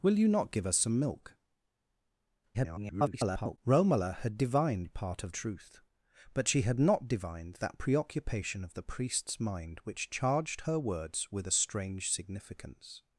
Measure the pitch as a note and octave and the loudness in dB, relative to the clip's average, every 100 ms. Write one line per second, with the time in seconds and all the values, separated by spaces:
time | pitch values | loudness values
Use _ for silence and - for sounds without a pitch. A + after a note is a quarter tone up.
0 | F#3+ G#3 A3 G#3 - A2 F#2 - A2+ A#2 | 6 6 6 6 2 -2 2 2 2 2
1 | C#3 - - - _ _ _ _ _ _ | 0 -4 -14 -20 _ _ _ _ _ _
2 | _ _ _ _ _ A2+ C3 E2+ G#2 F2 | _ _ _ _ _ -2 -2 -4 -6 0
3 | C#3+ C3 G2+ F#2 - - A#2+ C#3 G3 B2 | 0 2 0 0 -4 -4 4 6 6 4
4 | F2+ F#2 A#2 G#2+ C3 C#3 D#3+ G2 F2 - | 2 -2 -4 0 2 4 2 0 -4 -6
5 | F#2+ F2 F#2 - A2+ F#2 - - _ _ | -6 -6 -8 -6 -6 -8 -14 -20 _ _
6 | _ _ - - - C#3+ G#2+ B2 D#3 G#3 | _ _ -6 -2 2 2 2 4 4 4
7 | B2 A#2 F2+ E2 E2+ F2 G#2+ - - C#3+ | 0 -4 -4 -8 -10 -6 -8 -4 0 0
8 | D3+ D3+ - G#2+ - G2+ F2+ - - - | 0 -6 -2 -4 -4 -6 -8 -10 -8 -6
9 | B2 - - - A2 F#2 E2 E2 - F#2 | -4 -4 -6 -4 -4 -4 -8 -10 -10 -8
10 | - - C3 C#3+ D#3+ - - D#3+ B2 E2+ | -8 -2 0 0 -2 -6 -2 -2 0 -4
11 | D#2+ - - G2+ F#2 - - G#2+ F#2+ F#2+ | -4 -8 -6 -6 0 0 0 -2 -4 -6
12 | - - F2 G2 - - - - - - | -4 -4 -4 -10 -10 -14 -14 -16 -18 -18
13 | _ | _